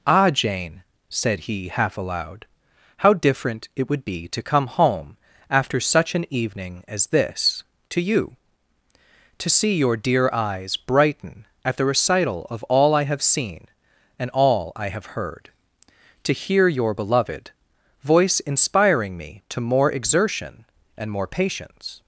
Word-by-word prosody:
"Ah, 190 0 +6
Jane," 95 - -2 0.3
said - - -1
he, 100 -5 -7
half - - -2
aloud, 90 -4 -8 0.5
"how 200 +2 +7
different 135 - -1
it 130 -2 -3
would 145 -2 -3
be 85 -6 -8
to 115 - -5
come 145 +3 +1
home, 130 - 0 0.3
after 135 -1 +1
such 165 +8 +3
an 170 -1 -1
evening 95 -7 -6
as 105 -3 0
this, - - +1 0.3
to 175 - -1
you; 200 +6 -1 1.0
to - - -6
see 200 +4 +4
your 130 -6 +2
dear 130 +3 +1
eyes 100 -4 -3
brighten 135 -5 0 0.2
at 130 0 -2
the 135 - 0
recital 165 - +2
of 115 -2 -9
all 140 +4 +4
I 150 - +3
have 145 -1 -4
seen 115 - +1 0.5
and 125 0 -6
all 125 -10 +2
I - - -5
have - - -11
heard; - - -9 0.7
to - - +1
hear 195 -1 +2
your 120 - -1
beloved 115 +2 -2 0.5
voice 175 +5 +5
inspiring 140 - +3
me 85 +5 -15
to - - -6
more 130 +4 +2
exertion 135 - 0 0.3
and 110 -1 -8
more 100 -2 -4
patience. 185 - -5
130 Hz, 145 wpm, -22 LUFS, 105-150 Hz, 1.0 s, how